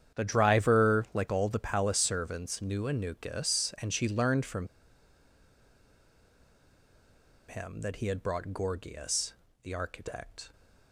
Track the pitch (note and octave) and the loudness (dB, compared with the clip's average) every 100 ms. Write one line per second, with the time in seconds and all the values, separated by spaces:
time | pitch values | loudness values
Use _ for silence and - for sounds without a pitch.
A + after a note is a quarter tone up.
0 | - - G2+ A#2 G#2+ A2 A2+ A2+ A2 G#2+ | -10 -6 0 6 8 6 6 6 6 4
1 | A2 G#2 F#2+ F#2+ G#2 G#2+ - G#2 G2+ G2 | 2 -4 0 0 0 -2 -2 0 2 2
2 | - F#2 E2+ E2+ F2+ - G2 G2+ A#2 C#3 | 0 -2 -4 -6 -8 -6 -4 -2 -2 -2
3 | F2+ D#2+ - - D3+ - - - G#2+ - | -2 -6 -8 -4 -2 0 -2 -4 -4 0
4 | A2+ G#2 B2 C3+ C3 G2 F2 - - - | 0 2 2 2 0 -6 -8 -12 -20 -20
5 | _ _ _ _ - _ _ _ _ _ | _ _ _ _ -20 _ _ _ _ _
6 | _ _ _ _ - _ _ _ _ - | _ _ _ _ -20 _ _ _ _ -20
7 | _ - _ - - - F#2 G#2 G#2 F#2+ | _ -20 _ -20 -12 -10 -8 -6 -6 -4
8 | G#2 F#2+ G2 F2+ G2+ F#2+ F#2+ F2 - D2 | -4 -2 -2 -4 -4 -2 -2 -2 -8 -12
9 | - - - - _ _ F#2 F2+ F2 - | -4 -2 -4 -10 _ _ -8 -6 -6 -8
10 | - - - - - - - - _ | -10 -10 -12 -16 -20 -20 -20 -20 _